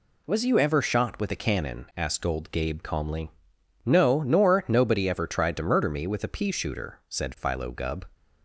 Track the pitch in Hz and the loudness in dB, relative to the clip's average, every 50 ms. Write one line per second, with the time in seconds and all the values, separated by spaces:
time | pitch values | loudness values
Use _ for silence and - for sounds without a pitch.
0 | _ _ _ _ _ - 180 220 240 254 254 - 143 151 156 143 - - - 120 | _ _ _ _ _ -2 -2 0 2 4 4 4 4 4 4 2 2 2 2 2
1 | 123 104 - - 107 - 92 - - 117 104 95 76 67 58 60 - - _ 90 | 2 0 -2 -4 -2 -2 -2 -2 0 0 2 2 0 -2 -6 -8 -12 -12 _ -4
2 | 82 76 - - - 87 80 80 78 - - 82 80 80 78 78 - - 80 78 | -2 -2 -2 -2 -2 -2 -2 -2 -6 -4 -2 -2 0 0 -2 -4 -6 -4 -4 -2
3 | 76 76 78 80 80 - _ _ _ _ _ _ _ _ _ _ _ 117 147 185 | -2 -2 -4 -4 -6 -8 _ _ _ _ _ _ _ _ _ _ _ 4 4 6
4 | 165 123 131 151 156 120 143 190 208 180 180 196 - - 113 120 127 107 113 101 | 6 4 2 2 2 2 4 4 6 4 4 2 2 2 4 4 4 4 2 2
5 | 95 92 87 - 85 - - - 82 82 80 - 78 87 127 175 - 85 73 71 | 2 0 0 -2 -4 -4 -2 0 0 0 0 -2 0 0 2 2 2 0 -2 -2
6 | 78 92 104 101 - 87 - - 101 101 92 - - 73 60 60 - - - _ | -2 -4 -4 -4 -4 -8 -4 -4 -4 -4 -4 -4 -4 -6 -6 -6 -10 -12 -12 _
7 | _ _ - - 69 65 62 - - 69 65 65 64 62 60 - 64 64 71 92 | _ _ -6 -6 -6 -6 -6 -4 -4 -4 -2 -2 -6 -8 -6 -6 -6 -6 -6 -6
8 | - - - _ _ _ _ _ | -10 -14 -20 _ _ _ _ _